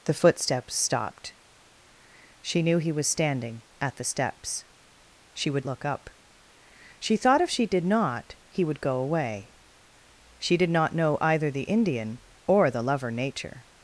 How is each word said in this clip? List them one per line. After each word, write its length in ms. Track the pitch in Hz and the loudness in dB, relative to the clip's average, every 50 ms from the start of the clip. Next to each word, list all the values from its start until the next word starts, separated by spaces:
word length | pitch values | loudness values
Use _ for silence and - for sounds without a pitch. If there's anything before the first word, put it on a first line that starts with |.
| _ | _
The 80 | - 156 | -2 0
footsteps 600 | - - 170 - - - - 139 123 - - - | 6 6 4 4 4 -2 -2 -2 -2 -4 -6 -4
stopped. 600 | - - - 147 120 107 90 - - - - - - - - - - - - - - - - - - - - - - - - - - | -2 -2 0 0 -2 -2 -6 -8 -12 -18 -18 -18 -18 -20 -20 -20 -20 -20 -20 -20 -20 -20 -20 -20 -20 -20 -20 -20 -20 -20 -20 -20 -14
She 220 | - - - 175 160 | -10 -2 -2 0 2
knew 160 | 165 170 170 | 2 2 2
he 120 | 156 165 | 2 0
was 160 | 151 151 143 | -2 -2 -2
standing 540 | - - - 160 151 139 127 120 117 113 113 - - - - | -2 0 0 0 0 0 -2 -4 -8 -10 -12 -16 -20 -8 -6
at 180 | - 135 - | -6 -6 -4
the 60 | - 127 | -6 -8
steps. 640 | - - - 131 113 - - - - - - - _ - - - - - - - - - - - - | -6 -2 -2 -2 -4 -4 -8 -10 -8 -8 -8 -10 _ -20 -20 -20 -20 -20 -20 -20 -20 -20 -20 -20 -18
She 200 | - - - 160 | -10 -6 -4 -2
would 160 | 139 139 135 | -2 -2 -4
look 220 | 139 127 - - | -4 -8 -6 -4
up. 240 | 143 135 - - - - - - - - - - - - - - - - - - - - - | -6 -6 -6 -8 -16 -20 -20 -20 -20 -20 -20 -20 -20 -20 -20 -20 -20 -20 -20 -20 -20 -18 -12
She 180 | - - 220 | 0 0 0
thought 240 | 208 - 254 262 302 | 4 4 4 4 4
if 80 | 359 - | 4 2
she 160 | - - 233 | 0 -2 0
did 220 | 190 196 180 165 | 2 2 0 2
not, 480 | 180 208 226 208 143 120 113 - - - - - - | 2 2 2 2 0 -2 -6 -10 -14 -20 -20 -20 -8
he 140 | - 190 180 | -2 -2 0
would 180 | 151 147 - | 0 -2 -2
go 140 | - 143 131 | -2 -2 -2
away. 560 | 127 131 139 165 165 143 117 107 101 98 - - - - - - - - _ - - - - - - - - - - | 0 -2 -2 -2 -2 -2 -4 -6 -8 -12 -16 -20 -20 -20 -20 -20 -20 -20 _ -20 -20 -20 -20 -20 -20 -20 -20 -16 -10
She 200 | - - 175 170 | 0 0 2 2
did 120 | 185 170 | 4 2
not 240 | 170 165 160 - - | 4 2 2 2 2
know 220 | 165 165 156 147 - | 2 2 2 2 2
either 300 | - 160 160 156 156 147 | 2 2 2 2 2 0
the 120 | 131 139 | -2 -2
Indian 560 | - - 196 226 233 185 135 113 110 110 113 123 - - - - _ | -2 0 2 2 2 2 0 -2 -4 -6 -8 -10 -16 -20 -20 -8 _
or 240 | - 185 208 185 135 | 2 4 6 4 4
the 120 | 117 120 | 2 0
lover 280 | 117 131 143 135 131 120 | 0 0 -2 -2 -2 -4
nature. 540 | 117 117 131 139 - - - - - 127 - - - - | -4 -4 -4 -4 -6 -8 -12 -12 -14 -16 -20 -20 -20 -20